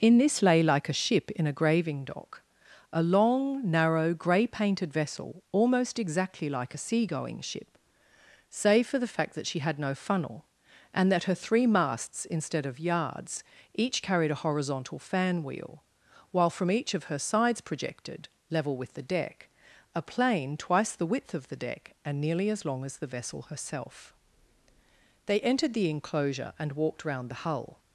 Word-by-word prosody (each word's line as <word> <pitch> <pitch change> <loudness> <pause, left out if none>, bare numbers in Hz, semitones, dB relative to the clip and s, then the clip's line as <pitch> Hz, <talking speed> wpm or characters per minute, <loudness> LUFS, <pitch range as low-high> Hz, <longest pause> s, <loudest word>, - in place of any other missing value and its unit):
In 230 +2 +10
this 280 +2 +5
lay, 165 -4 +8
like 155 0 +3
a - - +1
ship 130 - +2
in 185 -7 -1
a 145 - 0
graving 155 -1 +2
dock, - - -13 0.5
a 165 0 +2
long, 240 +6 +3
narrow, 160 0 +3
grey 180 +7 +3
painted 195 - -1
vessel 155 +4 -4
almost 245 +4 +3
exactly 185 -4 -2
like 130 0 -5
a - - -9
sea 230 +8 +1
going 215 - -5
ship, - - -9 0.7
save 210 +4 +5
for 275 - -1
the 245 - -1
fact 160 -7 -3
that 155 - -6
she - - -2
had 160 -2 -2
no 135 -2 -2
funnel, 160 +1 -3 0.5
and 190 0 +4
that 175 -2 +3
her 185 - +1
three 225 +7 +3
masts, 175 - +2
instead 155 -2 -3
of 130 0 -8
yards, 170 -3 -2 0.3
each 245 +4 0
carried 175 -5 +2
a 150 - -3
horizontal 145 -4 -2
fan 185 -2 0
wheel, 135 -3 -10 0.5
while 175 -2 +4
from 180 +1 -1
each 225 +5 +1
of 190 -6 -3
her 145 -2 -4
sides 225 +7 +2
projected, - - -8 0.2
level 145 -4 -1
with 130 -1 -9
the - - -10
deck, 180 +7 -4 0.5
a - - -2
plane 195 - 0
twice 185 +7 +2
the 170 - -3
width 235 +1 -3
of 145 -7 -6
the - - -10
deck 125 - -8
and 145 -1 -3
nearly 170 +7 +1
as 210 -2 -4
long 135 -4 -4
as 135 - -9
the 150 - -7
vessel 120 - -8
herself. - - -9 1.1
They 205 0 +3
entered 270 +5 +2
the 205 -7 +1
enclosure 145 -3 -3
and 150 -2 -4
walked 155 +2 -2
round 130 -6 -5
the 125 - -10
hull. - - -4
170 Hz, 175 wpm, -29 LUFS, 150-205 Hz, 1.1 s, In